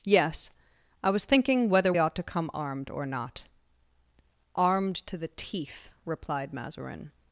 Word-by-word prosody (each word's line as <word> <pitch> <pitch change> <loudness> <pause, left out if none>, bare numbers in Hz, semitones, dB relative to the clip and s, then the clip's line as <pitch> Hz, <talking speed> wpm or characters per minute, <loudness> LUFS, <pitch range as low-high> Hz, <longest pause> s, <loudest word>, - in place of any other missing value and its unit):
"Yes, 200 -7 +4 0.5
I 190 - +3
was 200 0 +2
thinking 260 -2 +5
whether 190 -1 +6
ought 160 -1 +3
to 180 - -2
come 165 -3 -4
armed 135 -3 -6
or 145 - -5
not." 125 - -6 1.1
"Armed 190 0 +3
to 185 - -7
the 165 -1 -8
teeth!" 165 -9 -6 0.2
replied 145 -4 -5
Mazarin. 90 - -10
165 Hz, 140 wpm, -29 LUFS, 140-195 Hz, 1.1 s, whether